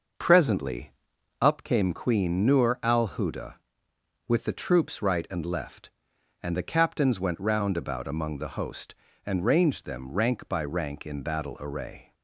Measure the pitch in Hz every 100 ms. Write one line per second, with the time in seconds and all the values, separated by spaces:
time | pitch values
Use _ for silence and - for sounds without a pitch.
0 | _ _ - 180 139 98 69 62 - _
1 | _ _ _ _ 131 - - 120 92 82
2 | - 110 90 90 110 139 120 120 117 120
3 | 110 - 92 67 57 - _ _ _ _
4 | _ _ - 117 - - - 180 - -
5 | 101 87 82 90 82 85 55 - - _
6 | _ _ _ _ 87 85 - 165 165 -
7 | 135 95 90 82 101 107 101 82 67 64
8 | 67 78 78 73 73 104 76 - - -
9 | _ _ - 95 98 151 170 - - 64
10 | 65 80 117 123 - 87 76 85 73 71
11 | 76 73 71 78 71 - 73 71 60 50
12 | - _